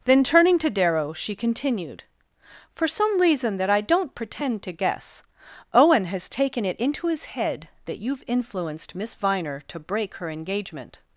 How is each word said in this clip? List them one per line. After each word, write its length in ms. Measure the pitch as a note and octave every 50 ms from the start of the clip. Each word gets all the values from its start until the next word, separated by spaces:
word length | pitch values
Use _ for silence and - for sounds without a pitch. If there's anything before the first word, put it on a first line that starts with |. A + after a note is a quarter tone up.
| _
Then, 180 | B3 C4 C4+ C4
turning 340 | - - E4+ E4+ F4+ F4+ E4
to 100 | - D4+
Darrow, 440 | G3 G3+ F3+ E3+ E3 D#3+ D3+ C#3+ D#3+
she 220 | - - - G3+
continued: 680 | - - A#3 A3+ - - C#4+ A#3+ G3+ E3+ C#3+ G#2 E2+ - _ _ _ _ _ _ _ _ - - - - _ _
"For 140 | - E4
some 340 | D#4 - - G#4 G#4+ G#4 F4+
reason 360 | F4+ E4+ D#4 B3+ - A3+ G3
that 120 | F#3 F#3 F#3+
I 120 | G3+ G#3
don't 340 | G#3 - E4 F#4 F#4 C4+ _
pretend 480 | - A#3 - - - D4+ C4+ A3+ G3 -
to 80 | F#3
guess, 520 | E3 - F#3+ F3 - - - - - - _ _ _ _ - - - - - _ -
Owen 320 | A#3 C#4+ E4+ D#4 A3 F#3+
has 220 | E3+ F#3+ F3+ - -
taken 360 | - - C#4 C4+ - B3 G#3
it 140 | F#3+ -
into 300 | - B3 C#4 C#4+ - -
his 180 | E4+ E4 D4+ -
head 440 | - - C4+ G#3+ E3 C3+ C3+ D#3+ - _ _ _
that 140 | - D#3+ -
you've 240 | G3 B3 C#4 B3+ -
influenced 680 | - A#3+ B3 A#3 - - F#3+ F3 D#3+ D3+ D#3+ - - -
Miss 220 | F3+ G#3 A#3 -
Viner 460 | _ - G3 G3 F#3+ E3+ D3 C#3 C#3+ -
to 120 | - - E3
break 360 | D3+ - F#3+ A3 G#3+ G3 -
her 140 | - F3+ D#3+
engagement." 680 | D#3 D#3 D#3+ E3+ G3 G#3 G3+ - D#3+ D3 A#2 - - - _ _ _